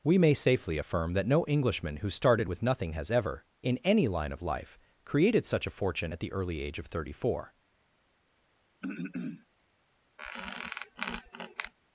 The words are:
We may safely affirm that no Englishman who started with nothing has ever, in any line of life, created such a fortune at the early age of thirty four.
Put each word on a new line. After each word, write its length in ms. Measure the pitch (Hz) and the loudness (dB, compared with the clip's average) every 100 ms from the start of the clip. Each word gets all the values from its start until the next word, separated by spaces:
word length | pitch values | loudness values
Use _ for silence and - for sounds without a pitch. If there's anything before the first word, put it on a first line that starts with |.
We 140 | 139 190 | 4 6
may 160 | 165 | 6
safely 460 | 139 - 127 - 76 | 6 4 4 2 -4
affirm 340 | - 90 82 | -2 -2 2
that 140 | 92 95 | 0 4
no 180 | 151 | 2
Englishman 540 | - 147 123 - 80 73 | 4 2 2 0 -4 -4
who 100 | 98 | -4
started 400 | - 135 113 101 | 2 4 4 2
with 160 | 87 | 0
nothing 300 | 120 127 85 | -2 -2 -4
has 180 | 80 73 | -4 0
ever, 340 | 120 95 67 _ _ | 0 0 -6 _ _
in 160 | 127 123 | -4 -2
any 280 | 175 220 131 | 2 2 2
line 240 | 85 73 | 0 -4
of 120 | 71 | -4
life, 360 | 87 67 - - _ _ | -4 -4 -6 -20 _ _
created 400 | - 143 196 220 | -2 2 4 4
such 220 | - 107 - | 0 -2 -4
a 40 | |
fortune 420 | - 98 82 85 | -2 -2 -2 -4
at 100 | 85 | -6
the 140 | - | -4
early 260 | 95 90 80 | -4 -2 -4
age 180 | 71 76 | -4 -8
of 100 | 80 | -6
thirty 260 | 85 71 | -6 -6
four. 420 | 73 123 76 76 _ _ _ _ _ _ _ _ _ _ _ _ _ - - - - - - _ _ _ _ _ _ _ - 69 - - - - - - - - - - - - - - _ _ | -4 -2 -2 -6 _ _ _ _ _ _ _ _ _ _ _ _ _ -10 -8 -8 -8 -8 -12 _ _ _ _ _ _ _ -18 -14 -10 -10 -8 -8 -8 -12 -8 -6 -6 -10 -14 -12 -10 -12 _ _